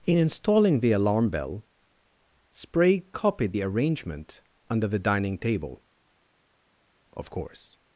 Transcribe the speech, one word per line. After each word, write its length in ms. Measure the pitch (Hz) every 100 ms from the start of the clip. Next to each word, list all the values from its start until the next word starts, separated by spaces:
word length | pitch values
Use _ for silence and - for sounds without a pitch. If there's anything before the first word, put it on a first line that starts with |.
| -
In 100 | 170
installing 600 | 160 - - 214 208 139
the 140 | 117
alarm 360 | 104 101 107 117
bell, 340 | 80 69 92 _ _ _ _ _ _ _ _ _
Sprague 600 | - - 165 180 190 -
copied 420 | - 208 - 107
the 120 | 101
arrangement 760 | 95 101 151 156 92 76 78 - _ _ _
under 160 | 117 107
the 120 | 104
dining 380 | 104 101 98 95
table, 460 | 117 104 71 64 _ _ _ _ _ _ _ _ _ _ _ _ _
of 180 | - -
course. 480 | - 73 - - - _